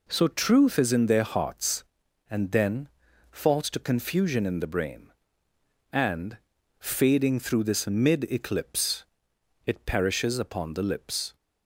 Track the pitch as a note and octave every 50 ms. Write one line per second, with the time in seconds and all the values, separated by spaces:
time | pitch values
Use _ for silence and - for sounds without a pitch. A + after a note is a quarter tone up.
0 | _ _ - - E3+ D#3 _ - - - A3+ C4+ C#4+ B3+ - - C3 A#2+ B2 A#2+
1 | A#2 A2 A2 A2 A2 - - F#2 D#2+ - - _ - - - - - _ _ _
2 | _ _ _ _ _ _ A2 G#2 G2+ F#2 G2+ A2+ G#2 G2 G#2+ C3 C#3+ - _ _
3 | _ _ _ _ _ _ _ - - D#3 C#3+ D3+ D3 - - C#3+ - - B2+ A#2+
4 | - - - F#3 G3 F3 C3+ A#2+ G2+ F#2+ F2+ E2+ E2+ D#2+ E2 F2 D#2+ D2 B1 G#1+
5 | - - _ _ _ _ _ _ _ _ _ _ _ _ _ _ _ _ - C#3
6 | C3+ G#2+ F2 E2 F2 G#2 A#2+ - _ _ _ _ _ _ _ _ - - - -
7 | C3+ C3 C#3 C#3 C3+ C3+ C3 B2 - - B2+ A2+ G#2+ G#2+ G#2 - - G#2 G2+ G#2+
8 | B2 D3 E3 D3+ C3 - B2+ A#2+ - - G#2 F2 - _ - - - - - -
9 | - _ _ _ _ _ _ _ _ _ _ _ _ - A2+ - _ - - G#2
10 | F#2 F#2+ - - - A#2+ B2 B2+ G#2 - - G2 E2 D#2+ D2+ F#2 G2 G2+ E2+ -
11 | _ - - - - - _ _ _ _ _ _ _